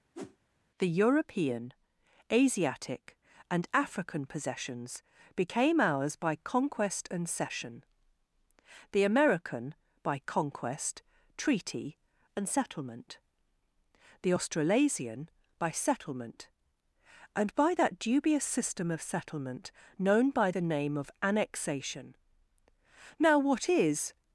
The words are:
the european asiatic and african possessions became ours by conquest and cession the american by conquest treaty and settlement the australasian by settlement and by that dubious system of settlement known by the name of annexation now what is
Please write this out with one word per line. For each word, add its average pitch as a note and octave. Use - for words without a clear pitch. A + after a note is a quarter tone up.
the F#3+
european E3+
asiatic G3+
and F3
african F3
possessions B2
became C4
ours D3
by D#3
conquest -
and F3
cession A#2+
the G3
american G3+
by C#3+
conquest -
treaty -
and G3+
settlement C3+
the F3+
australasian E3
by E3+
settlement -
and G#3
by D#4
that D#4
dubious C#4+
system -
of E3
settlement C3+
known G#3
by G#3+
the F3+
name D3
of C#3+
annexation D3
now D4+
what C4+
is E3+